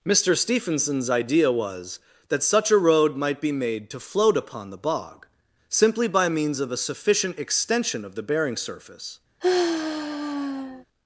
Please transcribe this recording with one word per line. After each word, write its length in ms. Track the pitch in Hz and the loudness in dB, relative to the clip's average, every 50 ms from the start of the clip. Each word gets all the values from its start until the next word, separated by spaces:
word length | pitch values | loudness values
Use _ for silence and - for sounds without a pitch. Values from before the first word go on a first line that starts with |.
| _ | _
Mister 320 | 170 202 196 - 185 170 | 2 2 4 4 4 2
Stephenson's 760 | - - - 247 247 - 180 160 143 - 147 143 135 123 120 | 2 2 0 0 0 0 -2 -2 -2 -2 -2 -2 -2 0 0
idea 400 | 123 120 120 113 143 165 156 135 | 0 0 0 2 4 4 4 4
was, 480 | 120 117 107 98 95 92 90 90 - - _ _ _ _ _ _ | 2 0 -2 -4 -6 -10 -12 -14 -16 -18 _ _ _ _ _ _
that 120 | 156 135 | -2 0
such 300 | - - 202 214 214 214 | 0 2 2 2 4 4
a 60 | 214 | 4
road 400 | 202 175 165 160 156 156 151 135 | 6 6 6 6 6 4 2 2
might 240 | 135 143 143 143 139 | -2 -2 -2 -2 -2
be 100 | 156 151 | -2 -2
made 400 | 143 139 127 117 113 110 107 - | -2 0 -2 -2 -2 -4 -6 -10
to 100 | - 123 | -12 -14
float 380 | - - - 196 214 220 190 | -12 -4 0 4 4 4 4
upon 340 | 139 - - - 113 101 98 | 2 -2 -4 -12 -12 -10 -10
the 60 | 95 | -12
bog, 500 | 92 98 151 160 127 90 80 73 - - _ _ _ _ _ _ _ _ _ | -6 -4 -2 -2 -2 -6 -10 -16 -20 -20 _ _ _ _ _ _ _ _ _
simply 380 | - - 214 226 214 226 240 | 2 4 4 4 4 2 -2
by 220 | 214 170 190 185 175 | 2 2 2 2 2
means 320 | 165 156 151 151 143 131 | 2 0 0 0 -2 -2
of 100 | 139 120 | -4 -4
a 60 | 123 | -4
sufficient 640 | 120 - - 139 - - 208 208 202 - 185 170 - | -6 -6 -6 -8 -2 0 2 2 2 0 -4 -6 -8
extension 680 | 143 - - - - - 226 240 233 - - 117 104 | -6 -4 -4 -4 0 0 0 0 0 -2 -4 -6 -8
of 100 | 98 95 | -8 -10
the 80 | 110 | -10
bearing 340 | 107 107 147 160 156 135 113 | -4 -2 -2 0 0 -2 -2
surface. 640 | 107 - - 92 - - - 92 - - - - _ _ _ _ _ - 370 359 359 349 339 330 320 311 311 311 311 302 294 302 294 294 294 285 285 285 277 277 269 269 262 262 262 262 _ _ _ _ | -6 -6 -8 -10 -12 -14 -20 -18 -16 -16 -16 -16 _ _ _ _ _ 0 2 2 2 2 0 -2 -4 -4 -6 -6 -6 -8 -8 -8 -8 -6 -6 -4 -4 -4 -4 -6 -6 -8 -10 -12 -16 -20 _ _ _ _